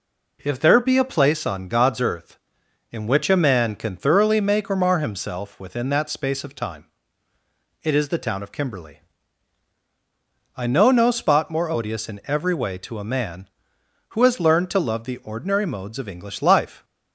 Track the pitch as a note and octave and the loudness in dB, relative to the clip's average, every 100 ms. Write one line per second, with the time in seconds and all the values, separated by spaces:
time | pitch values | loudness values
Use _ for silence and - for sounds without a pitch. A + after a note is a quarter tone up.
0 | _ _ _ _ D3 C3+ D#3 A3+ A#3+ C4 | _ _ _ _ -6 2 6 6 4 0
1 | C4 - C#3 D#3 B2 F#2+ F#2 A#2 C3 A#2 | 0 2 2 2 -4 -6 -2 2 2 2
2 | A#2+ E2+ _ - _ _ _ _ _ A2+ | -2 -2 _ -20 _ _ _ _ _ -8
3 | G#2+ C#3+ D3+ F#3+ D3+ B2+ A#2 G#2 A2 F2+ | 0 0 4 2 4 2 0 -2 -6 -2
4 | C3+ F3+ G#3+ G#3+ G3+ G#3 G3+ F#3+ F3+ F3 | 2 2 2 2 0 -2 -2 0 2 2
5 | C#3 G2 - F#2 G2+ - F#2+ A#2+ B2+ C#3+ | -2 -4 -6 -6 -8 -10 -8 -4 0 0
6 | D3+ - C3+ C#3 C3+ - G2 D#2 _ _ | -2 -4 -4 -4 -8 -8 -8 -8 _ _
7 | _ _ _ _ _ _ _ _ D#3+ C#3+ | _ _ _ _ _ _ _ _ 0 0
8 | C#3+ E3 A#2 G2 G2+ - C#3 G2 D#2 C#2+ | 0 -4 -2 -4 -6 -6 -6 -6 -14 -20
9 | _ _ _ _ _ _ _ _ _ _ | _ _ _ _ _ _ _ _ _ _
10 | _ _ _ _ _ - B2 C3+ A3+ B3 | _ _ _ _ _ -6 0 4 6 6
11 | A#3 A#3 - D3 D3 D#3+ E3 C3+ G#2+ A2 | 2 2 2 2 2 -4 -2 -2 -2 -6
12 | - G2+ - D3 F3+ E3+ G#2+ F#2 - A2 | -8 -10 -4 -2 -2 -2 -2 -4 -8 -8
13 | G2+ C3 G2+ E2+ F#2 _ _ _ _ _ | -4 -4 -4 -8 -16 _ _ _ _ _
14 | _ A3 B3 B3 D#3+ E3 F3+ G3 C3+ A2+ | _ 2 2 4 2 2 2 0 0 -2
15 | A2+ B2 - A2 E3+ G3+ G3+ G2+ G2 A#2 | -4 -8 -8 -8 -2 -2 -2 -6 -8 -8
16 | A2 F2+ G2+ - D#3 F#3 E2+ - _ _ | -8 -10 -10 -2 4 4 2 -12 _ _
17 | _ | _